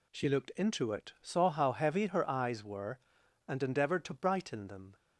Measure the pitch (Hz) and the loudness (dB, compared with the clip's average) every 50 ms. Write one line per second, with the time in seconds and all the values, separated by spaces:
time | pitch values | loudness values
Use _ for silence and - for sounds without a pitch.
0 | _ _ - - - 143 139 135 - - - - 185 220 214 - 131 110 107 - | _ _ -6 -2 2 2 2 2 0 -4 -2 0 0 0 2 0 0 0 0 -2
1 | _ - - _ - - - 175 175 185 151 156 147 131 120 - 156 151 151 196 | _ -12 -20 _ -14 -2 2 4 4 4 4 4 2 2 4 2 0 2 2 2
2 | 220 190 196 180 - - 139 131 127 120 120 107 101 104 101 98 101 104 127 - | 0 2 0 0 0 0 0 0 0 0 -2 -4 -6 -8 -8 -6 -6 -6 -6 -8
3 | _ _ _ _ _ _ _ _ _ - 139 - 139 131 131 143 143 143 180 180 | _ _ _ _ _ _ _ _ _ -6 -2 -2 -2 0 2 2 2 2 2 -2
4 | - - 160 - - 185 190 190 - - - 110 101 95 101 95 95 95 98 _ | -2 -6 -10 -2 0 0 0 0 -4 -6 -10 -10 -10 -10 -12 -14 -14 -18 -20 _
5 | _ _ _ | _ _ _